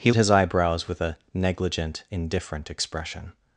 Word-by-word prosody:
He 120 - +7
his 110 -2 +6
eyebrows 85 -3 +4
with 90 0 -6
a 85 -1 -2 0.2
negligent, 90 -3 -2
indifferent 85 -4 -5
expression. - - -6
90 Hz, 135 wpm, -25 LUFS, 85-95 Hz, 0.2 s, He